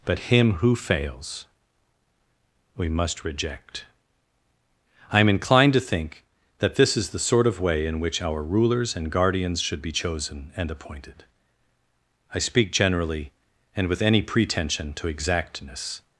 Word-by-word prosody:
But 90 +1 -2
him 120 +1 +4
who 120 +7 +3
fails, 80 - -4 1.3
we 90 -3 -4
must 85 +1 -3
reject. 75 -3 -7 1.3
I 105 - +6
am 105 0 +7
inclined 130 +7 +6
to 130 - +5
think 80 -10 -6 0.4
that - - 0
this - - +5
is - - -2
the - - -8
sort 120 0 +3
of 105 -6 -1
way 85 -4 0
in 80 0 -4
which 85 +1 -2
our 80 -3 -4
rulers 115 +7 +1
and 80 -3 -7
guardians 90 -1 0
should - - -4
be 85 - -7
chosen 75 -2 -5
and 90 -4 -5
appointed. 80 - -15 1.1
I - - -4
speak 115 -7 +2
generally, 85 -7 0 0.4
and 95 -2 -2
with 90 +3 -2
any 110 -1 +4
pretension 85 -9 -1
to 85 - -6
exactness. 80 +2 -5
90 Hz, 145 wpm, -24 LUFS, 80-105 Hz, 1.3 s, am